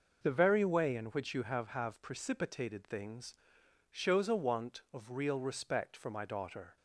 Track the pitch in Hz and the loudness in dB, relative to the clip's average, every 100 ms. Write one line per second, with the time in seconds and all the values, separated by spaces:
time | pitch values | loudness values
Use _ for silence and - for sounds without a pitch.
0 | _ _ 156 135 185 208 196 170 165 120 | _ _ 0 6 6 8 6 4 2 0
1 | 113 143 131 139 113 123 113 131 117 - | -2 -4 -2 -4 -2 -2 -2 -4 -4 -6
2 | - 131 - 262 170 - 120 101 - 107 | -12 -8 -4 -2 -4 -2 -4 -6 -6 -6
3 | 101 117 - - _ _ _ _ _ - | -6 -10 -14 -18 _ _ _ _ _ -4
4 | - 190 202 226 131 117 120 - _ 131 | 2 4 4 2 2 0 -2 -12 _ -14
5 | 110 127 143 139 131 - - 123 - - | -8 -2 0 0 -2 -6 -2 -2 -2 -10
6 | 127 107 104 104 92 107 90 _ | -8 -8 -6 -6 -6 -10 -16 _